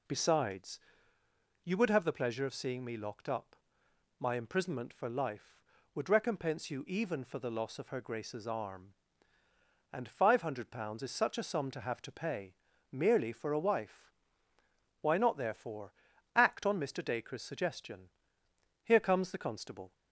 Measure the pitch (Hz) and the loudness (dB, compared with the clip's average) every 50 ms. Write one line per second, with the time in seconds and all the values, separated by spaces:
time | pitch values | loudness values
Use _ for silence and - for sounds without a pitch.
0 | _ _ 139 - - 170 160 156 127 104 95 95 - - - - _ - _ _ | _ _ -4 0 4 4 4 4 4 0 -2 -6 -10 -14 -16 -16 _ -20 _ _
1 | _ _ _ _ _ _ _ _ _ _ _ _ _ 165 180 185 240 214 214 214 | _ _ _ _ _ _ _ _ _ _ _ _ _ -4 4 4 4 6 6 4
2 | 165 165 143 - 131 120 113 123 139 135 - - - 131 127 127 127 120 120 110 | 4 2 0 2 0 0 0 -2 -4 -4 -4 -4 -4 -4 -4 -4 -4 -6 -6 -4
3 | 104 104 101 - _ - 131 113 - _ - _ _ _ _ _ _ _ _ _ | -6 -6 -8 -8 _ -4 -4 -4 -4 _ -20 _ _ _ _ _ _ _ _ _
4 | _ _ _ _ 131 123 120 123 117 - - 185 185 - 135 123 120 127 - - | _ _ _ _ -2 0 0 0 -4 0 -2 -2 0 0 -4 -4 -6 -8 -10 -8
5 | - 120 117 135 135 117 107 104 - - - _ _ _ _ _ _ _ _ - | -6 -4 -2 -2 -2 -2 -2 -6 -12 -20 -20 _ _ _ _ _ _ _ _ -8
6 | 131 - 202 214 - 240 214 - - 165 156 160 - - 151 131 - - 185 202 | 2 4 4 4 6 2 -4 0 0 -2 -2 -2 -4 -6 -6 -6 -6 -4 -2 -2
7 | 233 175 170 139 127 - - 131 123 120 113 113 113 110 - - 135 - 139 127 | -2 -2 -2 -6 -4 -6 -8 -6 -4 -2 -2 -2 -2 -4 -6 -12 -10 -6 -8 -8
8 | 113 - 117 110 107 - - 117 101 113 113 113 107 98 95 92 92 98 98 _ | -6 -4 -6 -6 -6 -8 -10 -8 -6 -4 -4 -4 -4 -6 -8 -12 -16 -20 _ _
9 | _ _ _ _ _ _ _ _ _ _ _ _ _ _ _ _ _ _ - 135 | _ _ _ _ _ _ _ _ _ _ _ _ _ _ _ _ _ _ -8 -8
10 | 123 113 - - 185 208 247 233 - 160 135 127 113 _ - 131 110 107 110 117 | -8 -8 0 4 6 6 6 6 2 -2 -4 -4 -6 _ -6 -6 -6 -6 -4 -6
11 | 135 127 - - 214 202 - - 202 - - 160 135 135 - 135 - 127 120 - | -6 -8 0 0 0 0 0 -4 -6 -2 -2 -2 -2 -2 -6 -6 -4 -4 -4 -4
12 | - - - - 165 165 135 104 98 95 _ _ _ _ _ _ _ _ - 127 | -6 -16 -12 -6 -4 -4 -4 -4 -6 -10 _ _ _ _ _ _ _ _ -4 0
13 | 156 208 240 202 123 113 113 - - 147 147 151 160 202 196 127 107 - - - | 4 4 4 4 2 0 -6 -4 -4 -2 0 0 2 0 0 0 -2 -6 -14 -20
14 | - _ _ _ _ _ _ _ _ _ _ _ _ _ _ _ _ _ _ _ | -20 _ _ _ _ _ _ _ _ _ _ _ _ _ _ _ _ _ _ _
15 | - 151 160 190 233 233 - 143 127 110 107 - - 127 107 107 101 92 _ _ | 0 2 2 4 4 2 2 2 -4 -4 -4 -4 -8 -10 -8 -8 -10 -12 _ _
16 | _ _ _ _ _ _ _ 233 247 - - - - 202 208 185 143 131 - - | _ _ _ _ _ _ _ 6 6 6 2 0 0 0 2 2 -2 -2 -4 -6
17 | 147 - 120 113 - - 135 117 - - 143 - 180 165 131 - - - 107 92 | -2 -2 -2 -2 -2 -6 -10 -8 -8 -10 -4 -2 -2 -2 -2 -6 -12 -12 -14 -14
18 | 92 92 _ _ _ _ _ _ _ _ _ _ _ _ _ _ _ - 233 214 | -14 -20 _ _ _ _ _ _ _ _ _ _ _ _ _ _ _ 6 6 6
19 | - - 185 185 185 - - - - 143 110 101 - - 107 98 92 95 _ _ | 8 6 4 4 4 -2 -4 -4 -4 -4 -4 -4 -8 -10 -10 -12 -12 -16 _ _
20 | _ _ | _ _